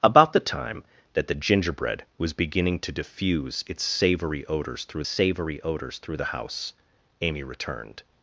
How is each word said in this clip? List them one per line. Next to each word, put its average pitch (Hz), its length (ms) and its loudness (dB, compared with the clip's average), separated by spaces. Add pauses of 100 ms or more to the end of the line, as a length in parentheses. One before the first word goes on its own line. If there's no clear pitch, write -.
About 151 300 8
the - 60 6
time - 440 -4 (300)
that 78 140 0
the - 80 -2
gingerbread 73 680 2 (140)
was 82 160 -2
beginning 87 460 0
to - 120 -6
diffuse 82 760 -2
its - 160 -8
savory 82 640 0
odors 73 400 -4
through 78 180 -6
savory 82 600 -2
odors 73 380 -6
through 80 180 -8
the - 100 -4
house, - 480 -8 (480)
Amy 76 220 -2
returned. 57 600 -10 (180)